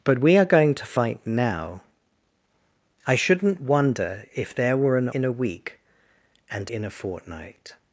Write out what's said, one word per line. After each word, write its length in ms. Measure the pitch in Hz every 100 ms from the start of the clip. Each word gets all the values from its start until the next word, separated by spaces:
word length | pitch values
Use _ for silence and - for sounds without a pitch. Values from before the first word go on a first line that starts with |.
But 160 | - 127
we 160 | 147
are 100 | 190
going 280 | 185 165 151
to 220 | 139 -
fight 260 | - 117 113 -
now; 560 | 113 120 85 82 95 _ _ _ _ _ _ _ _ _ _ _ _ -
I 100 | 127
shouldn't 440 | - 180 202 185
wonder 640 | 135 143 139 110 87 98 -
if 220 | - 104 -
there 220 | 123 135
were 180 | 139 127
an 140 | 123
in 160 | 131
a 80 | 131
week 460 | 120 123 87 - - _ _ _ _ _ _ _
and 200 | 107 101
in 180 | 113
a 60 | 104
fortnight. 800 | - 101 87 - 80 85 - - - _